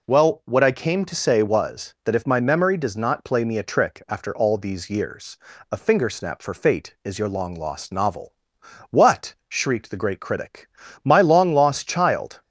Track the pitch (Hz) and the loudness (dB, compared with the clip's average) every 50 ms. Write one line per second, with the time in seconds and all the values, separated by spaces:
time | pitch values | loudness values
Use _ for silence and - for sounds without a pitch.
0 | _ - 127 147 156 160 156 - _ - 117 131 135 135 131 - - 160 175 196 | _ 4 4 6 6 4 2 -2 _ 0 2 4 4 4 2 0 -4 -2 -2 -2
1 | 190 - 170 - - 143 123 107 107 101 107 107 87 - 62 - - - _ _ | -4 -4 -6 -4 0 2 4 4 4 4 2 0 0 -2 -8 -14 -18 -18 _ _
2 | _ 117 110 117 - 135 127 123 123 131 151 170 180 190 196 180 143 113 98 107 | _ -2 -2 0 0 0 0 2 2 2 2 2 2 0 0 -2 -4 -6 -4 -4
3 | 113 120 139 - _ - 131 120 117 113 113 107 98 - - 143 107 78 _ - | -2 -2 -4 -4 _ -2 -2 -2 0 0 -2 -4 -4 -2 0 0 0 0 _ -14
4 | - - 104 - - 104 - - 113 107 110 101 101 98 95 90 87 - 101 104 | -10 -10 -10 -8 -8 -10 -4 0 0 0 0 -2 -4 -6 -6 -8 -8 -6 -4 -4
5 | 90 62 - - - - - _ _ - - - - _ 110 98 - - 226 202 | -4 -4 -8 -16 -18 -18 -20 _ _ -20 -20 -20 -10 _ -10 -2 2 2 2 2
6 | 131 104 - - - 85 69 _ - - - - - 165 117 78 - - _ _ | 2 -2 -4 -6 -8 -8 -8 _ -8 -10 -10 0 2 2 2 2 -4 -12 _ _
7 | _ 101 95 - - 104 95 95 90 90 87 82 78 76 69 - - - 92 95 | _ -8 -6 -4 -4 -4 -2 -4 -6 -6 -8 -8 -8 -8 -8 -10 -12 -8 -4 -2
8 | 101 104 85 73 - - _ _ _ _ _ _ _ - - - - _ - 135 | -2 -2 -2 -4 -16 -16 _ _ _ _ _ _ _ -20 -20 -20 -16 _ 4 6
9 | 202 247 143 - - - - _ _ _ - - - 139 127 110 - - - 95 | 6 6 6 2 -8 -16 -16 _ _ _ -6 -4 -2 -2 -2 -2 -4 -10 -8 -4
10 | 110 101 95 - - - 110 90 - - - - - _ _ _ - - - - | -4 -4 -4 -6 -6 -6 -6 -6 -6 -12 -16 -20 -20 _ _ _ -20 -20 -20 -8
11 | _ 135 147 185 196 151 160 180 185 175 156 143 143 143 131 - - - - 175 | _ 4 4 4 6 6 4 4 4 2 2 2 2 2 0 -4 -8 -6 -4 -2
12 | 180 160 110 78 52 - - - _ _ | 0 0 0 -2 -6 -12 -16 -20 _ _